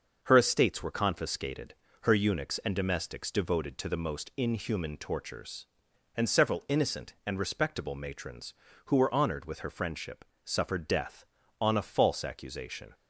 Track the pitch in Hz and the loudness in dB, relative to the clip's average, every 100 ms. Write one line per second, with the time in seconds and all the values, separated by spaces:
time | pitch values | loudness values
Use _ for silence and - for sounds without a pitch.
0 | _ _ - 131 - - 120 - 85 - | _ _ 6 8 8 2 2 2 -8 0
1 | 101 90 - - 69 65 - - _ _ | 0 0 -6 -4 -6 -6 -12 -18 _ _
2 | - 110 101 87 69 - 110 98 92 87 | 2 4 4 0 -4 -6 -2 -2 0 -2
3 | - - - 107 90 85 73 69 87 85 | -4 -10 -4 -2 0 0 0 -6 -4 -2
4 | 82 73 - - 120 113 - 104 80 76 | -2 -4 -8 -2 -2 -2 -2 -2 -2 -6
5 | - 80 - 57 - - - _ _ _ | -4 -4 -4 -14 -12 -14 -16 _ _ _
6 | _ - 117 - 143 87 - 147 143 - | _ -2 2 4 4 2 0 0 0 -4
7 | - _ - 95 95 - - - 73 69 | -12 _ -6 -4 -4 -2 -4 -2 -6 -6
8 | 71 69 - 60 - - - - - 135 | -8 -8 -12 -12 -16 -18 -20 -20 2 4
9 | 127 135 143 73 - - 76 - 85 78 | 4 4 0 0 -6 -6 -6 -4 -4 -4
10 | - - - _ - - 90 90 78 87 | -10 -12 -18 _ -4 -2 0 -2 0 0
11 | 64 - - _ _ _ 107 110 - - | 0 -12 -20 _ _ _ 2 2 0 4
12 | 104 - 71 - 73 69 62 - 55 - | 4 2 -8 -8 -10 -10 -10 -12 -14 -20